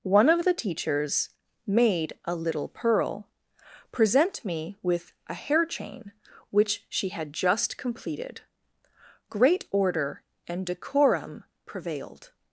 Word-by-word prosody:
One 205 +7 +6
of 340 +1 +4
the 365 - +5
teachers 150 - -1 0.4
made 200 -6 +3
a 175 - -2
little 165 -3 -3
pearl 225 -2 0 0.6
present 260 - +3
me 175 0 -5
with 175 -1 -2
a - - -6
hair 315 +3 +2
chain 245 -9 -9 0.4
which 205 0 +2
she 190 - -1
had 155 -4 -7
just 185 +7 +1
completed. 260 - -6 0.9
Great 265 - +4
order 180 -8 0 0.2
and 175 +2 -4
decorum 270 +11 +1 0.2
prevailed. - - -8
205 Hz, 115 wpm, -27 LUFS, 175-255 Hz, 0.9 s, One